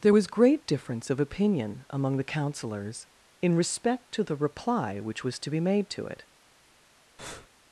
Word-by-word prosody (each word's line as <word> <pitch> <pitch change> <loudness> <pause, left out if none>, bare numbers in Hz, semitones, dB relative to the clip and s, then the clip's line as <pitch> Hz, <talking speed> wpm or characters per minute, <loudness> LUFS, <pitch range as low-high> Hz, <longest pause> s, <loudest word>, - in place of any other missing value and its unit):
There 210 -1 +8
was 210 -3 +6
great 250 - +5
difference 130 -5 -3
of 140 - 0
opinion 145 - 0
among 135 -1 -1
the 135 - -4
counselors 120 -8 -5 0.3
in 175 -1 +4
respect 240 +8 0
to 215 - +1
the 155 -6 -4
reply 150 - -2
which 110 +4 -7
was 125 -1 -3
to 145 - -7
be 155 - 0
made 195 +3 +2
to - - -6
it. - - -12
150 Hz, 165 wpm, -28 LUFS, 130-205 Hz, 0.3 s, There